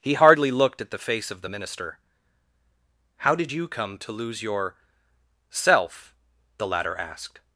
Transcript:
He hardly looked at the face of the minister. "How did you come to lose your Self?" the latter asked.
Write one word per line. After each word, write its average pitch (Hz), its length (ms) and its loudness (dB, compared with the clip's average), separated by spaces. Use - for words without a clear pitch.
He 143 140 0
hardly 151 340 8
looked 127 320 0
at 104 80 -10
the 101 80 -8
face 113 320 -4
of 95 120 -10
the 95 80 -8
minister. 95 520 -10
"How 143 180 2
did 165 180 -4
you 165 160 -6
come 101 320 -8
to - 140 -12
lose 110 300 -8
your 101 340 -4
Self?" - 680 0
the 104 80 -2
latter 85 300 -2
asked. 85 440 -12